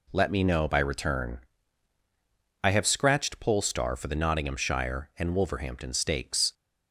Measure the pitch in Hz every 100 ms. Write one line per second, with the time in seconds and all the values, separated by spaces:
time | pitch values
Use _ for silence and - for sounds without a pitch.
0 | _ 90 78 98 92 82 76 73 69 69
1 | 80 67 60 58 - _ _ _ _ _
2 | _ _ _ _ _ _ 98 101 - -
3 | 139 143 - - - 104 - - 62 64
4 | 71 76 80 78 69 65 - 65 64 65
5 | 69 - 85 90 92 - 73 62 65 62
6 | - 71 - - - _ _ _ _